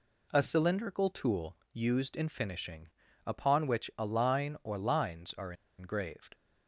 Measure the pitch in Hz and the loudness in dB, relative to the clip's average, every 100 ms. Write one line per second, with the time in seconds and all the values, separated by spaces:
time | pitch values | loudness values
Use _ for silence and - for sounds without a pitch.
0 | _ _ _ 151 - 160 165 190 220 - | _ _ _ 2 4 4 4 2 -2 0
1 | 196 - 131 95 80 - _ 113 117 123 | 0 2 0 0 -2 -10 _ -2 2 2
2 | 135 - 160 - 104 87 - 80 80 _ | 0 -2 -4 -2 -4 -4 -8 -12 -16 _
3 | _ _ - 110 139 147 151 113 - - | _ _ -8 -2 2 4 4 0 -2 -4
4 | 107 110 123 135 143 151 110 101 107 151 | 0 2 2 2 -2 -6 -6 -2 0 2
5 | 110 82 85 - 95 87 _ - 90 107 | 0 -4 -10 -8 -8 -10 _ -18 -4 -4
6 | 87 - - - _ _ | -4 -8 -18 -20 _ _